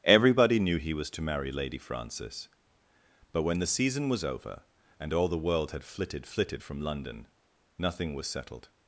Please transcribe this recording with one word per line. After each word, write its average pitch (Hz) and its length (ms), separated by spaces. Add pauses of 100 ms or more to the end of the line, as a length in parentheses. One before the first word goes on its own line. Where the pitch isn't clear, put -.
Everybody 117 560
knew 87 180
he 78 180
was 73 160
to - 100
marry 71 300
Lady 67 260
Frances. - 720 (800)
But 80 120
when 85 160
the 90 80
season 131 420
was 113 140
over, 58 400 (360)
and 76 140
all 87 140
the 85 100
world 80 360
had 69 100
flitted 76 420
flitted - 380
from 71 200
London, 67 460 (500)
nothing 85 380
was 67 140
settled. 60 400 (180)